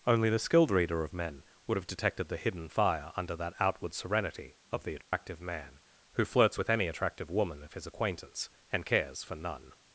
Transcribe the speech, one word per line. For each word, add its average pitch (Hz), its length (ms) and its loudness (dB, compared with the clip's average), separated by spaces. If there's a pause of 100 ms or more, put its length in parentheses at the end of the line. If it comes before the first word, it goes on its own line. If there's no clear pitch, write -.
Only 113 240 4
the 110 80 2
skilled 165 320 6
reader 85 320 4
of 76 100 -6
men 82 300 -6 (240)
would 110 100 0
have 90 80 -2
detected - 460 -2
the 85 80 -4
hidden 87 320 -4
fire 82 480 0
under 87 180 -4
that 85 240 -6
outward 95 320 0
serenity 92 640 -4 (160)
of - 120 -4
the 82 100 -4
attractive 85 480 -6
man, 82 380 -8 (340)
who 113 100 2
flirts 113 340 4
with 101 140 -2
any 113 180 2
attractive 90 440 -4
woman 87 320 0
of 78 100 -16
his - 140 -8
acquaintance, - 600 -4 (220)
and - 140 -2
cares 73 400 0
for - 120 -8
none. 78 400 -8 (180)